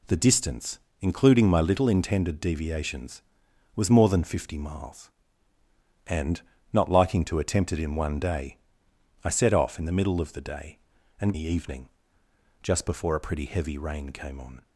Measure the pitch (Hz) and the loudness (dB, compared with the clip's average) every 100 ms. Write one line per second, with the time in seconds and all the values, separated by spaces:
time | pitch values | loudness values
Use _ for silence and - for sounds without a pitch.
0 | - 85 123 - - 60 - - _ _ | -2 2 4 2 -2 -8 -10 -14 _ _
1 | 95 82 135 120 104 85 80 98 131 95 | -4 4 6 8 6 6 4 2 2 2
2 | - 101 87 78 90 78 80 80 76 - | 2 0 0 -4 -4 -4 -4 -6 -6 -10
3 | 62 - _ _ _ _ _ - 110 117 | -12 -18 _ _ _ _ _ -4 4 6
4 | 107 95 80 82 - 76 73 73 - - | 8 4 0 -6 -8 -10 -10 -10 -14 -16
5 | - _ _ _ _ _ _ _ _ _ | -20 _ _ _ _ _ _ _ _ _
6 | - 85 71 85 _ _ _ 110 85 92 | -4 -2 -2 -4 _ _ _ 0 4 4
7 | 92 90 82 82 73 101 90 80 78 78 | 4 2 0 -2 0 -2 0 -2 -4 -2
8 | 76 73 87 78 67 - _ _ _ _ | -2 -2 -4 -4 -8 -16 _ _ _ _
9 | _ _ 87 - 117 98 65 - 80 90 | _ _ -6 0 2 4 2 -4 -2 0
10 | 98 90 78 73 71 73 76 - _ _ | 0 0 -4 -8 -12 -12 -14 -20 _ _
11 | _ - 101 80 80 85 - 67 64 _ | _ -4 -4 -2 -2 -4 -4 -14 -14 _
12 | _ _ _ _ _ _ - 90 - 82 | _ _ _ _ _ _ -4 -2 -2 -4
13 | 87 78 - 76 71 95 78 71 78 73 | -2 -2 -4 -6 -4 -4 -4 -6 -8 -8
14 | 69 65 73 67 65 62 _ | -10 -12 -12 -12 -16 -20 _